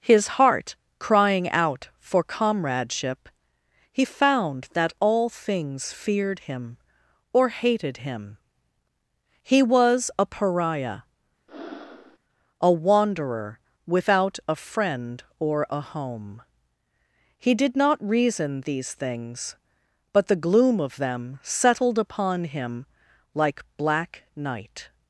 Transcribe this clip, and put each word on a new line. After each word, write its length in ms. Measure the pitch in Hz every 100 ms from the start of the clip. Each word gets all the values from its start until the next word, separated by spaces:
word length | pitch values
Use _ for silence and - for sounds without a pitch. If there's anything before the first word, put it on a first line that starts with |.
His 380 | - 214 202 -
heart 360 | 262 98 - - _ _
crying 520 | - 208 202 190 180
out 400 | 165 165 131 - _
for 260 | - 185
comradeship, 1040 | - - 214 208 151 127 123 - 131 131 - _ _ _ _ _ _
he 140 | - 262
found 640 | - 285 269 170 135 -
that 220 | 170 165 -
all 300 | 208 226 233
things 640 | - - 190 147 135 -
feared 480 | - - 202 196 190
him 380 | - 131 120 120 _ _ _ _ _
or 160 | 247 254
hated 480 | - 240 233 147 123
him. 400 | 131 117 104 104 _ _ _ _ _ _ _ _ _ _
He 200 | - 269
was 480 | 247 254 240 247 - -
a 60 |
pariah; 800 | 196 - 202 175 165 156 123 107 _ _ _ _ _ - - - - - - _ _ _ _ _
a 140 | 175
wanderer 880 | 170 170 208 208 185 139 113 104 110 _ _ -
without 500 | 180 190 196 196 - -
a 80 | 156
friend 680 | - - 196 131 120 120 - _
or 260 | 156 151 147
a 100 | 147
home. 640 | 135 156 135 117 104 104 _ _ _ _ _ _ _ _ _ _
He 160 | 247
did 220 | 240 277 269
not 320 | 285 294 202
reason 500 | 226 240 - 147 139
these 340 | 131 135 127
things 640 | - 131 120 117 120 - - _ _ _ _ _
but 160 | 202 -
the 140 | 185
gloom 400 | 170 208 254 220
of 160 | 139 -
them 420 | 135 123 120 139
settled 560 | - - 247 233 247 226
upon 460 | 208 - 190 180
him 420 | 170 143 123 120 131 _ _ _ _
like 300 | 151 151 - - -
black 480 | 151 151 165 - _
night. 540 | - 143 123 110 - - _